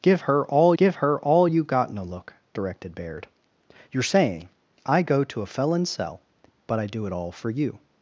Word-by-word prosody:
"Give 185 -1 +5
her 140 0 +1
all 160 +5 +6
give 185 +1 +4
her 145 0 +1
all 170 +5 +5
you 165 -1 +2
got 130 -5 0
in 105 - -11
a 100 - -7
look," 90 0 -13 0.2
directed 95 -2 -8
Baird. 85 -3 -12 0.6
"You're 130 -1 -2
saying: 95 - +1 0.4
'I 175 - +3
go 140 -4 +2
to 130 -5 -8
a - - -6
felon's 165 - -1
cell, 175 - -7 0.5
but 115 - -1
I 105 - -4
do 110 +1 -7
it 95 - -6
all 90 -1 -7
for 90 +7 -8
you. 140 +3 -4
135 Hz, 210 wpm, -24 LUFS, 95-165 Hz, 0.6 s, all